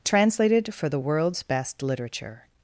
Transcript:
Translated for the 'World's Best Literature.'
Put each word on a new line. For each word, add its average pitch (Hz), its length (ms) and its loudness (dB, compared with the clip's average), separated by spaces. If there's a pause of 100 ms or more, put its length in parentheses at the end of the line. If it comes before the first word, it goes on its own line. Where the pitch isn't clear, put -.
Translated 220 680 4
for - 160 -4
the 143 100 0
'World's 156 460 0
Best 131 380 -4
Literature.' 120 680 -6 (140)